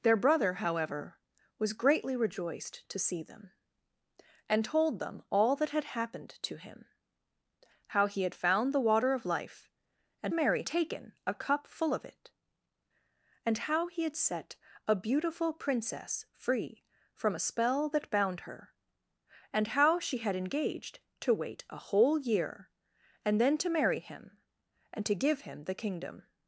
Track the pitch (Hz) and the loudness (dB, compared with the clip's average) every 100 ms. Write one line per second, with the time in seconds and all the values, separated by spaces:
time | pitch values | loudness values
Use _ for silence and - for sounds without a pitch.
0 | 220 220 240 320 196 185 180 165 156 147 | 4 4 4 4 2 0 -2 -2 -2 -4
1 | 147 _ _ _ _ _ 214 214 254 311 | -8 _ _ _ _ _ -4 2 2 2
2 | 262 254 220 175 170 151 - - _ 190 | 0 0 -2 -2 -6 -6 -10 -14 _ -6
3 | - 170 - - 185 _ _ _ _ _ | -4 -6 -8 -16 -20 _ _ _ _ _
4 | _ - _ _ _ 214 220 311 320 208 | _ -20 _ _ _ 0 2 2 2 0
5 | - - _ 202 226 277 302 302 294 233 | -8 -10 _ 2 4 2 0 -2 -4 -6
6 | 226 151 - - - 156 - - - _ | -6 -8 -14 -10 -10 -10 -12 -18 -20 _
7 | _ _ _ _ _ _ _ _ _ 208 | _ _ _ _ _ _ _ _ _ 2
8 | 202 196 185 - 175 190 262 277 226 220 | 2 2 -2 0 2 4 2 2 4 4
9 | 254 262 180 160 - - _ _ _ _ | 4 0 0 -2 -4 -16 _ _ _ _
10 | _ _ - 330 269 170 160 339 330 - | _ _ -4 2 2 2 0 -2 -2 -4
11 | - _ - 202 - 285 - - 320 220 | -10 _ -6 -6 -2 -2 -2 -4 -2 -2
12 | - _ - _ _ _ _ _ _ _ | -6 _ -20 _ _ _ _ _ _ _
13 | _ _ _ _ 233 220 - 311 349 339 | _ _ _ _ -2 -2 0 0 0 -2
14 | 330 285 - 170 - - - - - 202 | -4 -2 -4 -4 -8 -20 -20 -8 0 2
15 | 214 277 339 320 330 311 - 247 214 - | 2 0 0 -2 -2 -2 -2 -2 -2 -8
16 | - - - _ - 240 156 - _ _ | -8 -10 -10 _ -2 -2 -2 -10 _ _
17 | _ _ 214 180 - - 233 277 302 302 | _ _ -2 0 -4 0 0 2 0 -2
18 | - 208 196 180 - 123 - _ _ _ | 0 0 0 -2 -10 -14 -16 _ _ _
19 | _ _ _ - _ 214 214 269 302 349 | _ _ _ -20 _ 0 0 6 6 4
20 | - 240 220 180 185 285 262 - - - | 0 -2 -2 -2 -2 -2 -2 -4 -10 -16
21 | _ _ - 196 151 - - 147 - 196 | _ _ 0 0 0 -8 -14 -14 0 4
22 | 262 311 254 202 156 - - _ _ _ | 6 4 2 0 0 -8 -18 _ _ _
23 | _ _ 214 208 254 302 359 330 214 160 | _ _ 0 4 4 2 0 2 2 0
24 | - 147 - _ _ _ _ _ _ - | -6 -16 -16 _ _ _ _ _ _ -6
25 | 208 185 277 302 - 143 151 190 214 180 | -2 2 2 0 -4 -10 -8 -4 -4 -4
26 | 147 85 _ _ | -8 -12 _ _